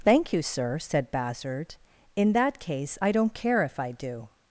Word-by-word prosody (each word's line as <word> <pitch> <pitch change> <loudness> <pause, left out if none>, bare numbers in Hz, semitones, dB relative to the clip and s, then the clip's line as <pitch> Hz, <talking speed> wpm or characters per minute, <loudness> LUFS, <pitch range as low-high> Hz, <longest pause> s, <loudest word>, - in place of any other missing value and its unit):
"Thank 255 +9 +6
you, 175 -5 +2
sir," 130 -2 -2
said 145 -6 -1
Bazzard; 130 +4 -4 0.4
"in 205 +1 +5
that 260 +4 +3
case 140 -3 -5
I 195 +1 +4
don't 220 0 +3
care 235 -3 +2
if 135 - -5
I 125 - -3
do." 120 -2 -9
155 Hz, 185 wpm, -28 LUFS, 130-220 Hz, 0.4 s, Thank